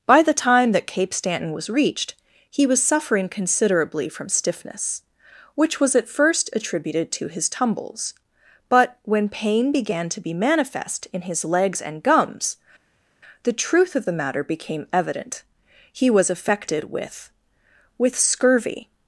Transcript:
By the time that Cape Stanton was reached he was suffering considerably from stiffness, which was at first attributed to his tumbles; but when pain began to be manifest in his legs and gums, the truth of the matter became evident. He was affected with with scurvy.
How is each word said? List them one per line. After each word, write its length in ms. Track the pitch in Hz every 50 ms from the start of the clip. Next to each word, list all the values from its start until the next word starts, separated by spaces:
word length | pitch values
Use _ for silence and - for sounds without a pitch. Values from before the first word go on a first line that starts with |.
| _
By 180 | - 247 311 320
the 100 | 311 294
time 380 | - - 247 247 247 247 240
that 160 | 202 180 -
Cape 260 | - - 190 185 185 -
Stanton 380 | - - 185 175 175 175 160
was 180 | 156 160 160 -
reached 460 | 214 294 277 175 - - - - - _ _ _ _ _ _ _
he 160 | - - 285
was 180 | 247 262 254 -
suffering 460 | - 202 202 - - 226 196 190 180
considerably 800 | - 208 185 175 - - 226 208 190 170 151 - - 156 127 156
from 180 | - - 147
stiffness, 760 | 196 - - - 175 165 - - - - - - - - - _ _ _ _ _ - - - - _ _
which 240 | - 311 311 - -
was 160 | 277 262 -
at 140 | 247 233 -
first 400 | - - 294 320 339 - - -
attributed 580 | - 214 - - - 165 156 160 151 165 165 -
to 200 | - - 170 170
his 180 | 165 175 156
tumbles; 680 | - - - 254 233 202 - - - - - - - - _ _ _ _ _ _ _ _ _ _
but 300 | _ 247 247 247 - - _ _
when 260 | 208 214 214 208 208
pain 420 | - - 220 208 214 226 247 277
began 380 | 285 285 226 - 170 165 170 170
to 100 | - 214
be 140 | 170 165 165
manifest 720 | 170 214 269 330 320 277 - - - - - - - - - -
in 80 | 185
his 240 | 175 185 170 - -
legs 360 | 160 170 180 196 196 180 -
and 220 | - - 156 156 -
gums, 540 | 254 320 277 175 - - - - - - _ _ _ - _ _ _ _ _ _ _ _ _ - - - _
the 100 | _ 247
truth 420 | 240 - - - - 339 370 349 -
of 120 | 269 -
the 80 | 185
matter 320 | 170 160 143 135 127 139 147
became 420 | - 165 160 - - 160 151 139 _
evident. 500 | - 185 170 156 143 - - - - - _ _ _ _ _ _ _ _ _ _
He 180 | _ - 262 254
was 200 | 220 196 180 170
affected 540 | 180 - - - - - - - 160 156 -
with 480 | - - - - - - - - - _ _ _ _ _ _ _ _ _ _ _ _ _
with 220 | - 240 254 247 -
scurvy. 720 | - - - - - 254 262 240 214 - - - - _ _ _ _